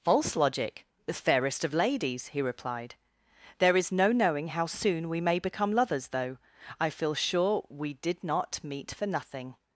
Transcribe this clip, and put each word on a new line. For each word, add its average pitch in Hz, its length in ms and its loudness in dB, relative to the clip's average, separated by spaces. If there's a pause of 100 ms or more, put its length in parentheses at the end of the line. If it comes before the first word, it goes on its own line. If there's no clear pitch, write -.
"False 240 320 2
logic! 139 520 0 (180)
the 131 80 -4
fairest 135 500 2
of 147 120 -4
ladies!" 165 540 -2
he 143 120 -4
replied; 120 540 -6 (640)
"there 180 180 6
is 185 140 0
no 190 200 6
knowing 170 360 2
how 165 180 -2
soon 165 440 -2
we 165 120 -2
may 175 160 2
become 202 340 -2
lovers, 214 360 2
though. 131 300 -4 (420)
I 165 100 2
feel 156 240 -2
sure 180 560 0
we 147 240 -6
did 170 300 -4
not 165 400 -2
meet 143 320 -10
for 208 100 -4
nothing." 135 500 -6 (200)